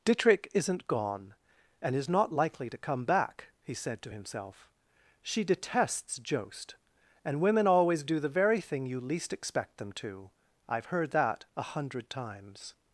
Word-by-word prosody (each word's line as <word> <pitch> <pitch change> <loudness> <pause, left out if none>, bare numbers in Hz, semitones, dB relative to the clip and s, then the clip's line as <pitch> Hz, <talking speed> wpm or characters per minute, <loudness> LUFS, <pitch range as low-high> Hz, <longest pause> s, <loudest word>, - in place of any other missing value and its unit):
"Dietrich 230 -3 +6
isn't 185 -2 0
gone, 100 -2 -3 0.4
and 130 - -1
is 140 +2 -1
not 190 0 +4
likely 150 -5 0
to - - -10
come 135 -5 -3
back," - - +1
he - - -9
said - - -5
to - - -12
himself, 100 -1 -11 0.6
"she 220 - -1
detests 195 - +1
Jost; 115 - -5 0.5
and 150 +1 -2
women 210 +1 +5
always 175 -3 +6
do 160 +2 0
the 150 0 -1
very 200 +6 +4
thing 140 -5 -4
you 130 0 -4
least 160 +6 -3
expect - - -4
them 100 -2 -9
to; 95 -3 -10 0.4
I've 115 -1 -2
heard 165 -5 -1
that 155 -1 +2
a - - -1
hundred 130 -6 -6
times. 105 -5 -10
145 Hz, 160 wpm, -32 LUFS, 115-180 Hz, 0.6 s, Dietrich